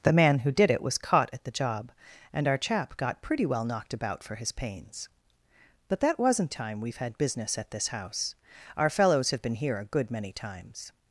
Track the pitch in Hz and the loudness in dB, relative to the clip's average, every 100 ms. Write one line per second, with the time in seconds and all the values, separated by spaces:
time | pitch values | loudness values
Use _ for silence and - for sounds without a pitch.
0 | 160 165 156 139 135 135 208 123 - - | 6 6 6 6 2 4 4 4 0 -6
1 | - 170 123 123 - - 131 107 120 _ | 2 2 2 -6 -10 -4 -4 -4 -8 _
2 | - - - 151 143 135 - 220 131 - | -20 -20 -8 0 2 0 0 -2 -2 -4
3 | 127 - - 311 170 120 117 113 - 113 | -4 -4 -4 0 0 0 -2 -4 -6 -6
4 | 107 92 - 107 113 - 120 95 - - | -4 -6 -8 -8 -8 -6 -8 -8 -14 -14
5 | - _ _ _ _ _ - _ _ 190 | -16 _ _ _ _ _ -20 _ _ 0
6 | 294 330 254 233 170 - 110 107 113 - | 2 4 4 4 0 -2 -6 -6 -6 -6
7 | 120 110 143 120 107 - 104 107 - 113 | -8 0 -2 0 -4 -6 -6 -6 -6 -6
8 | 92 - - - _ - - - 151 - | -8 -6 -6 -8 _ -20 -12 -2 0 4
9 | 190 147 131 135 120 113 143 104 107 151 | 6 6 2 -2 -4 -2 -2 -2 -2 -2
10 | 117 113 101 - 110 90 90 - - _ | 0 -4 -6 -8 -10 -12 -14 -16 -16 _
11 | _ | _